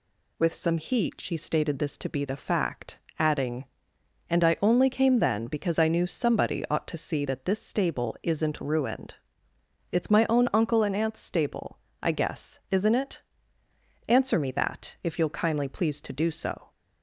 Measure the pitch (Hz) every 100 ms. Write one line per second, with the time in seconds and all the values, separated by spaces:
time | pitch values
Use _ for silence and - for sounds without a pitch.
0 | _ _ _ _ 165 - 170 165 - 254
1 | 151 - - 165 - 160 143 139 143 -
2 | - 143 139 139 - 165 - - - -
3 | _ - 156 143 127 123 127 _ _ _
4 | _ _ _ 170 165 - 208 240 262 -
5 | 262 247 151 104 117 147 170 165 160 165
6 | 180 - 240 220 117 - - 151 - 165
7 | - 151 143 131 - 208 - - 180 143
8 | 120 - - 156 156 147 143 156 123 -
9 | - - _ _ _ _ _ _ _ 180
10 | - 214 - 240 247 220 226 226 208 196
11 | 220 - - 175 147 - - - _ _
12 | - 156 123 - - - _ 190 208 240
13 | 277 - _ _ _ _ _ _ _ _
14 | - 190 - 156 135 - - - - -
15 | 170 - 160 - 170 151 139 - 160 147
16 | - 131 165 - 92 - - _ _ _